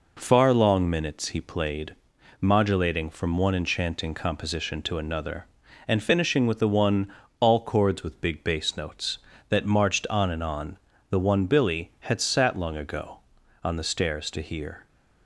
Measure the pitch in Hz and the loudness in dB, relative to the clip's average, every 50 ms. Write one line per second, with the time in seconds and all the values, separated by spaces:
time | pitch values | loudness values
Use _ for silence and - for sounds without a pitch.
0 | _ _ _ - - - 127 123 131 135 123 117 110 104 98 95 90 87 85 80 | _ _ _ -16 2 4 6 6 6 6 6 6 6 6 6 4 2 0 0 -2
1 | 80 76 73 - - - - 85 - - - 87 78 76 73 76 78 78 - _ | -2 -6 -8 -8 -10 -6 -6 -6 -8 -6 -6 -4 -4 -4 -4 -6 -8 -10 -14 _
2 | _ _ _ _ _ - - _ - 98 101 104 107 101 101 92 90 85 80 82 | _ _ _ _ _ -20 -8 _ 2 4 4 4 4 4 2 2 2 0 0 -2
3 | 80 78 - - - 87 85 87 95 98 95 90 85 - - - 87 85 78 - | -4 -6 -6 -4 -2 0 0 2 2 2 2 0 -2 -2 -2 -2 -2 -2 -4 -4
4 | - 80 78 - - 90 78 - - 80 85 80 - - 78 80 - - 90 80 | -6 -6 -8 -4 -4 -4 -4 -4 -8 -8 -6 -6 -6 -6 -8 -8 -6 -6 -6 -6
5 | 78 78 82 78 76 78 82 82 - _ _ _ _ - - - - - 110 107 | -6 -4 -6 -6 -6 -8 -10 -10 -12 _ _ _ _ -20 -20 -14 -4 -2 -2 0
6 | - - 165 175 165 - - 143 123 117 107 - 113 107 101 104 104 101 101 101 | 2 2 2 2 2 0 2 2 2 2 2 2 2 2 4 4 4 4 2 0
7 | 98 98 - - - _ _ _ 120 113 117 113 - - - 107 101 98 92 - | -2 -4 -10 -20 -20 _ _ _ 4 4 4 4 0 0 2 2 2 2 0 -2
8 | - 82 - _ - 87 78 - _ 87 82 78 - - - - 76 - - - | -6 -10 -10 _ -4 -4 -4 -2 _ -4 -2 -2 -4 -6 -6 -6 -12 -12 -12 -10
9 | - - - - _ - - - _ _ 107 101 98 101 104 104 101 98 - - | -8 -8 -8 -10 _ -20 -20 -20 _ _ -2 0 2 2 2 4 4 2 0 -2
10 | - - 107 104 98 90 85 80 82 80 76 73 76 78 - _ _ _ _ _ | -4 -2 0 0 0 0 -2 -4 -4 -6 -6 -6 -8 -10 -12 _ _ _ _ _
11 | _ _ - 92 90 101 101 98 95 92 143 147 127 92 80 82 85 - _ _ | _ _ -2 0 2 2 2 2 2 2 2 2 2 2 -2 -4 -6 -12 _ _
12 | - - 123 - - - - 143 131 123 - 90 87 82 78 76 73 - - 76 | -6 -6 -4 -2 -2 -2 0 2 0 0 0 -2 -6 -4 -4 -6 -8 -6 -8 -8
13 | 76 - - - _ _ _ _ _ _ _ _ - 85 85 82 80 - - - | -8 -10 -16 -20 _ _ _ _ _ _ _ _ -4 -4 -4 -2 -4 -6 -4 -2
14 | 92 82 76 76 - - - 90 80 - 82 80 73 78 82 - - _ _ _ | -2 -2 -2 -6 -8 -8 -8 -8 -8 -6 -8 -8 -8 -10 -12 -16 -20 _ _ _
15 | _ _ _ _ _ | _ _ _ _ _